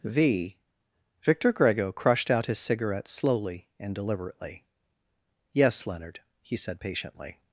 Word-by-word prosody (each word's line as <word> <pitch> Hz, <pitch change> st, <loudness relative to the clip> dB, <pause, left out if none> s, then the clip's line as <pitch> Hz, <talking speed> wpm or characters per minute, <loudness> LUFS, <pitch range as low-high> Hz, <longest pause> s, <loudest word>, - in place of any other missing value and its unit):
V 100 Hz, -, 0 dB, 0.6 s
Victor 160 Hz, +11 st, +3 dB
Grego 105 Hz, -, +2 dB
crushed 125 Hz, +6 st, +2 dB
out 115 Hz, -2 st, +1 dB
his 115 Hz, -, 0 dB
cigarette 110 Hz, -4 st, +2 dB
slowly 105 Hz, -, -1 dB
and 100 Hz, -1 st, -8 dB
deliberately. 100 Hz, -2 st, -8 dB, 0.9 s
"Yes, 130 Hz, -5 st, +4 dB
Leonard," 85 Hz, -5 st, -11 dB, 0.2 s
he -, -, -7 dB
said -, -, -3 dB
patiently. -, -, -8 dB
110 Hz, 120 wpm, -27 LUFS, 95-125 Hz, 0.9 s, Yes